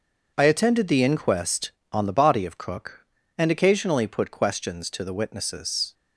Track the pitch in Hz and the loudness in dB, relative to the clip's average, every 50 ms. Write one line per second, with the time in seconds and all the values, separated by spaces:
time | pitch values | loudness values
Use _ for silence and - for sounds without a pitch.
0 | _ _ _ _ _ _ _ - 143 151 151 - 220 233 240 233 214 170 151 131 | _ _ _ _ _ _ _ 4 4 4 6 4 2 2 2 2 2 2 2 4
1 | 123 131 151 147 - - 98 87 87 - - - - - _ _ _ _ - 107 | 4 4 2 2 0 0 0 0 -2 -4 -4 -6 -6 -10 _ _ _ _ -4 -2
2 | 101 98 92 131 143 156 135 113 92 85 - - - - 90 - _ - - - | -2 0 2 4 4 4 4 2 -2 -6 -10 -12 -10 -8 -8 -8 _ -14 -20 -20
3 | _ _ _ _ _ _ _ - 165 160 165 - 180 190 208 196 - 190 156 127 | _ _ _ _ _ _ _ -2 0 0 0 2 4 2 2 2 0 0 0 0
4 | 110 101 - - 101 - - - 113 101 - - - 98 87 87 85 - - - | 0 -2 -2 -4 -4 -4 -2 -2 -2 -2 -2 -4 -8 -8 -8 -8 -10 -10 -10 -8
5 | 95 92 92 95 110 - - 101 - - - 85 98 - - - - - _ _ | -8 -6 -4 -6 -6 -6 -6 -8 -8 -8 -8 -8 -10 -8 -6 -6 -6 -8 _ _
6 | _ _ _ | _ _ _